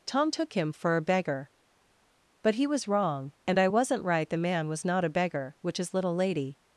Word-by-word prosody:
Tom 295 +4 +2
took 320 +1 -3
him 165 -6 0
for 165 +2 0
a 165 - +2
beggar. 155 -6 0 0.9
But 220 -1 +3
he 275 +3 +2
was 285 -7 -1
wrong, 155 -9 0
and 185 +1 +3
I 190 - +7
wasn't 240 +4 +2
right; 165 -4 +1
the 165 - -1
man 170 -2 0
was 155 +2 -5
not 180 0 +1
a 165 - +1
beggar. 155 -6 -2
"Which 175 0 -3
is 180 0 -4
little 185 -2 0
lady?" 150 -8 -1
180 Hz, 215 wpm, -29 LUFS, 155-195 Hz, 0.9 s, I